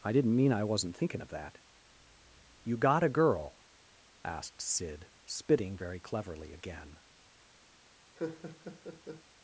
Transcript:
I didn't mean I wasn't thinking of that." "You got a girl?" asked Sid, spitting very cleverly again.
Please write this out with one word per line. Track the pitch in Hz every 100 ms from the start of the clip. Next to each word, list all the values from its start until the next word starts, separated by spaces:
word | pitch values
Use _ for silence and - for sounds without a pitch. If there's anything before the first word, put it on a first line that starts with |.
I | 101
didn't | 123 120
mean | 120 135
I | 107
wasn't | 104 104 90 -
thinking | 170 -
of | -
that." | 76 76 - - - _ - - - - - - -
"You | 113
got | 117 135 151
a | 165
girl?" | 139 160 90 73 - - - - - - -
asked | 85 80 - -
Sid, | - - 85 76 - - -
spitting | - - 147 95 95
very | 87 90
cleverly | - 113 104 78 78
again. | 85 92 78 73 76 - - - - - - - - - - - - 165 - 165 - 175 160 - - - 160 - _